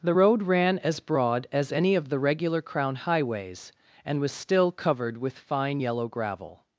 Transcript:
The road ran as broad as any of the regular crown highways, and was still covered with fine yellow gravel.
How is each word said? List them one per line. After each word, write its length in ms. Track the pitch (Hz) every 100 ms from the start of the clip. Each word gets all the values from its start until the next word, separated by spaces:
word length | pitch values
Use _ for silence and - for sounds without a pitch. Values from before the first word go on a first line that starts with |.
The 120 | 170
road 320 | 175 196 233
ran 340 | 185 180 180 190
as 200 | 156 156
broad 480 | - 151 120 120 127
as 220 | 143 139
any 220 | 147 185
of 140 | 190 139
the 100 | 139
regular 420 | 139 156 170 160
crown 360 | - 151 135 131
highways, 760 | - 165 127 107 95 90 - _ _ -
and 160 | - 147
was 100 | 139
still 400 | - - 185 180
covered 460 | - 170 127 117 113
with 160 | 131
fine 480 | - _ 139 139 143
yellow 300 | 127 117 117
gravel. 560 | 117 107 92 82 90 _